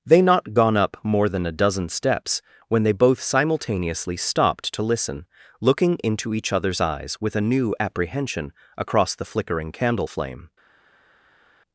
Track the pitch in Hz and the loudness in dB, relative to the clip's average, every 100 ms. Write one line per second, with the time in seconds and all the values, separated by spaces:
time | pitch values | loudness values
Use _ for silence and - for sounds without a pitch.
0 | - 170 185 180 - 110 113 104 95 - | 6 6 6 4 2 2 4 4 0 -2
1 | 107 104 104 92 85 82 101 98 85 - | 0 2 2 0 -4 0 0 0 -6 -2
2 | 135 117 - - _ _ _ 113 107 98 | -2 -2 -4 -8 _ _ _ 2 2 4
3 | 123 127 - 131 156 160 - 98 87 82 | 4 2 0 0 0 -2 -2 -4 -4 -4
4 | - 87 - - 110 - - - 110 117 | -6 -6 -4 0 0 0 -8 -6 -2 -2
5 | - 71 - _ - _ 113 139 175 175 | -4 -10 -14 _ -20 _ 2 4 2 2
6 | 110 107 110 110 - 95 95 90 85 71 | -2 -2 -4 -4 -2 -2 0 0 -2 -2
7 | 71 - 107 107 107 131 117 - 104 - | -8 -6 -4 0 0 0 0 -2 -4 -2
8 | 87 131 135 - 71 _ _ - - 110 | -4 -4 -4 -6 -8 _ _ -10 0 2
9 | 92 - 90 110 - 82 80 - 123 117 | 0 -2 -6 -6 -2 -4 -6 -2 -2 0
10 | 76 - 69 65 78 _ _ _ _ _ | -4 -6 -8 -10 -18 _ _ _ _ _
11 | _ _ _ _ _ _ _ | _ _ _ _ _ _ _